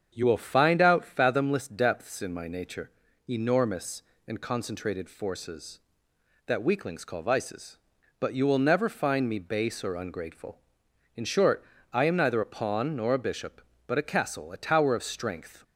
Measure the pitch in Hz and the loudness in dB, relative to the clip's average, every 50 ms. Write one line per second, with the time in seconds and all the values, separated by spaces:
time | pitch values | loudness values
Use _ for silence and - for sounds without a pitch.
0 | _ _ _ 113 120 123 110 - - - - 131 143 160 170 170 180 180 175 165 | _ _ _ 2 4 4 4 2 0 2 4 6 6 6 6 6 6 6 6 4
1 | - - - - 131 127 120 139 139 139 143 135 - - 104 95 123 120 110 - | 0 -4 0 4 4 4 4 2 0 2 0 -2 -4 -6 -2 2 2 2 2 0
2 | - - - - 104 92 87 87 85 82 85 90 87 - - - 82 - _ _ | -6 -16 -10 -8 -6 -6 -6 -6 -8 -6 -6 -8 -8 -8 -10 -10 -10 -12 _ _
3 | _ _ _ _ _ - 127 110 113 120 123 131 127 110 95 85 - - - - | _ _ _ _ _ -6 -4 -2 0 2 2 2 2 2 -2 -6 -8 -10 -12 -14
4 | _ _ _ _ _ - 113 - - - 123 120 107 - 110 - - 110 98 95 | _ _ _ _ _ -10 -10 -10 -4 -4 -4 -4 -4 -6 -10 -4 -4 -4 -4 -4
5 | 90 - - - 107 98 90 - - - 82 76 - - - - _ _ _ _ | -8 -10 -10 -8 -6 -6 -6 -6 -8 -12 -12 -12 -14 -18 -18 -20 _ _ _ _
6 | _ _ _ _ _ _ _ _ _ - 123 101 110 151 202 196 - 98 85 80 | _ _ _ _ _ _ _ _ _ -4 -2 0 2 0 0 0 -2 -10 -10 -10
7 | - - 92 85 80 107 131 120 - - - - - - - _ _ _ _ _ | -12 -10 -10 -4 0 2 2 2 0 -4 -14 -16 -16 -20 -20 _ _ _ _ _
8 | _ _ _ _ - 113 120 131 135 139 139 135 135 147 170 185 226 208 - - | _ _ _ _ -4 -4 0 2 2 4 4 4 6 4 4 4 2 -2 -2 -2
9 | - 143 139 135 131 120 110 104 87 - 110 107 113 113 - - - 98 90 87 | 0 0 0 0 0 -2 -2 -4 -4 -4 -2 -2 -2 -2 -4 -6 -6 -6 -6 -6
10 | 90 90 - 90 82 82 - _ - - - _ _ _ _ _ _ _ _ _ | -6 -8 -8 -8 -8 -10 -10 _ -14 -14 -14 _ _ _ _ _ _ _ _ _
11 | _ _ _ - 113 - - 196 196 151 113 - - - _ _ _ _ - 120 | _ _ _ -10 -8 -2 2 4 4 4 4 2 -4 -20 _ _ _ _ 0 2
12 | 139 160 175 180 156 127 117 113 101 - - - 117 104 104 107 120 156 160 123 | 2 2 4 2 2 2 2 0 -2 -2 -4 -4 -2 -2 0 0 -2 -2 -4 -2
13 | 107 117 131 131 110 104 85 - - 82 _ - _ _ _ _ _ - 123 135 | 0 0 0 0 -2 -4 -6 -4 -10 -12 _ -16 _ _ _ _ _ -2 -2 -2
14 | 151 - - 170 123 - - - 76 80 92 - - - 156 160 151 139 120 104 | -2 0 -2 -2 -2 -2 -8 -12 -12 -12 -14 -12 -2 2 2 4 4 4 2 0
15 | - - - - - 113 90 78 - - - - - _ _ | -2 -8 -8 -6 -4 -6 -6 -6 -12 -18 -20 -20 -20 _ _